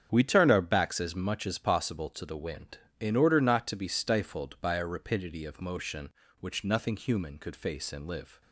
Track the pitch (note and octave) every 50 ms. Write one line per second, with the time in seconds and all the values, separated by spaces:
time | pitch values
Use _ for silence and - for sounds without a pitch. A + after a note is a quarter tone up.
0 | _ _ - A#2 B2+ - - G3+ F3 D3 A2 G2 F2 E2+ G#2+ G2 F2 - - -
1 | F2 E2+ E2+ F#2 F2+ G2+ G#2+ G2+ - G2 - - - - F2+ E2+ - - E2+ D#2
2 | D#2+ D2 _ - E2+ D2+ D#2 D2+ C#2+ E2 D2+ - - _ - - _ _ _ _
3 | A2+ G#2+ G#2+ B2 D3 E3 D#3+ D3+ C3+ B2 A#2+ A#2 - - A2+ F#2+ G2 F#2 - -
4 | - - A2+ G#2+ F#2+ - - D#2+ C#2+ C#2 - _ - F2 F2 F2 F2 E2+ F2 E2+
5 | _ - A#2 G2+ F#2 E2+ D#2 E2 D#2 D2+ C#2+ - F2+ F2+ F2+ F2 - - - D2+
6 | C#2+ C2+ _ _ _ _ _ _ - F#2 - - - G2 G#2+ A2+ - A#2+ A2 G2
7 | - - A#2 G2+ F2 D2 D2 D2+ - F2 D#2+ - - F#2 D2+ - - - - D2
8 | D2 E2+ F2 D2+ - - - _ _ _